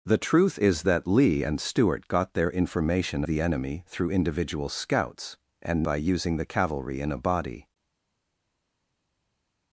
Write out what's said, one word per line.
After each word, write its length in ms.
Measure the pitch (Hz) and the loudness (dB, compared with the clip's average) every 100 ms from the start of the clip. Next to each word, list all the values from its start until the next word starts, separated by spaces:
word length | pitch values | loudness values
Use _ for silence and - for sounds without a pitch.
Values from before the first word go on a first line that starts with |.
The 140 | - 107 | 2 0
truth 400 | - 156 190 - | 4 4 4 4
is 240 | 101 80 | 2 4
that 240 | 92 85 | 2 0
Lee 380 | - 107 131 71 | 2 4 4 2
and 180 | 64 73 | 0 -2
Stuart 460 | - - 104 65 _ | -2 2 2 0 _
got 260 | 90 92 | -2 0
their 160 | - 85 | 0 0
information 720 | 92 85 90 78 90 90 71 76 | 0 0 0 0 0 -2 -4 -2
the 160 | 76 | 0
enemy 420 | 85 73 67 78 - | 0 -2 -4 -8 -10
through 240 | - 85 | -4 0
individual 580 | 95 85 78 78 78 69 | 2 0 -2 -4 -4 -6
scouts 680 | - - 135 64 - - - _ _ | -8 -2 -2 -2 -8 -18 -18 _ _
and 240 | - 85 | -2 0
by 140 | 80 | 0
using 400 | 73 78 87 90 | 0 0 0 0
the 100 | 80 | -2
cavalry 540 | 80 - 90 73 65 67 | -2 -2 -2 -2 -6 -6
in 140 | 73 | -4
a 40 | 67 | -2
body. 520 | 90 90 80 57 _ _ _ _ _ _ _ _ _ _ _ _ _ _ _ _ _ _ _ _ _ | -2 -2 -4 -12 _ _ _ _ _ _ _ _ _ _ _ _ _ _ _ _ _ _ _ _ _